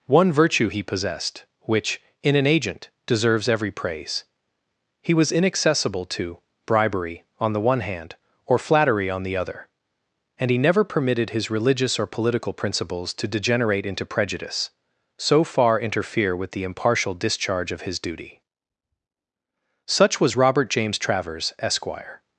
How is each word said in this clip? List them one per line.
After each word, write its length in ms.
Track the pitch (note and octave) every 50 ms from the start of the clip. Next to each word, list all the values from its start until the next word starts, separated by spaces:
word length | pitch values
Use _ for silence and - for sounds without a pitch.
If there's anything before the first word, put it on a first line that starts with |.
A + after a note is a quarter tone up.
| _
One 240 | - B2+ D#3+ F#3+ F#3+
virtue 380 | D3 D3 D#3+ D#3+ - - B2 F#2+
he 140 | F2+ G#2 G2
possessed, 600 | - G#2 F#2+ F#2+ F#2 E2 C#2+ - - _ - - _ _ _
which, 400 | _ - A2 A2 - - - - _ _ _ _ -
in 120 | D3 C#3
an 120 | C#3+ C3+
agent, 420 | C#3 D#3 E3 A#2 G2 E2 - - - _ _ _
deserves 420 | - B2 G#2+ A2 A#2 A2+ A2 G2+
every 220 | A#2+ A2+ G#2+ A2 G2
praise; 540 | - - - F#2 D#2+ D#2 D2+ - - - - _ _ _ _ _ _ _ _ _ _ _ _ _ _ _
he 140 | _ - E3+
was 180 | D#3+ D#3+ C#3+
inaccessible 760 | - E3 F#3 F#3+ - - - D#3+ C#3+ - - B2+ G2 F#2 F2+
to 340 | - - - F#2+ F2 E2 - _ _ _ _ _
bribery 580 | - A2+ G#2+ G#2+ A2 G2+ F#2+ F2 E2+ E2+ - _ _ _ _
on 140 | A#2 A2 G#2+
the 60 | G#2+
one 220 | G#2 A#2+ C3 B2+
hand, 340 | G2+ G2 F#2+ E2+ D#2+ E2+ - _ _ _ _ _ _
or 100 | - B2+
flattery 540 | A#2+ - - D#3 D3+ D3+ C#3 A2+ G#2 F#2+ F#2
on 100 | F#2 F#2+
the 160 | F#2 F#2+ F#2
other; 300 | F#2 F2+ E2+ - - - _ _ _ _ _ _ _ _ _ _ _ _ _ _ -
and 100 | C3 B2
he 80 | B2
never 260 | B2 B2+ D#3 F3+ G#3 G#3
permitted 460 | - - D#3+ C3+ B2+ B2 A#2 A#2 G#2+
his 220 | - A2+ G#2 -
religious 480 | A2 A2 A2 C3 C#3 B2 C3 A#2+ - -
or 80 | G#2+
political 460 | - - - A2+ A#2 A#2 A2+ - G2+ F#2
principles 600 | - - G#2 F#2+ - F#2 E2 F#2 F2 F2+ F2+ -
to 140 | - -
degenerate 580 | G#2 G#2 G#2+ F#2+ A#2+ A#2+ B2 A#2+ G#2+ G2+ G2 G2
into 200 | G2+ F#2+ - F#2
prejudice, 680 | - - - G#2 F#2+ F#2+ D#2+ - - - - - - _ _ _ _ _ _ _ _ _
so 260 | _ - - D3 D3+ E3
far 360 | - - - B2 A#2 A2+ G#2
interfere 560 | A#2 A2+ - A2 G2 - - A#2 G#2 F#2+ F2+
with 160 | F2+ F#2+ F#2
the 120 | - G2+ F#2
impartial 500 | F#2 F#2 - - A#2 A#2 - - G2+ F#2
discharge 580 | F2 - A2 - - - - F#2+ F2+ F2 -
of 100 | F2+ E2
his 180 | - G2 F2 E2+
duty. 420 | - F2 E2 D#2 D#2+ D2+ - _ _ _ _ _ _ _ _ _ _ _ _ _ _ _ _ _ _ _ _ _ _ _ _ _ _ _ _ _ _
Such 340 | - - - F#3+ G#3+ - -
was 160 | F3 C3 G2+
Robert 360 | B2 B2+ C3 C3 C#3+ C3+ G2
James 280 | - B2 A2 G#2+ G2
Travers, 540 | - - - G#2+ F#2+ E2+ E2+ D#2+ E2 - - - -
Esquire. 640 | - G2+ - - - E2+ D#2+ E2 - - - - _ _ _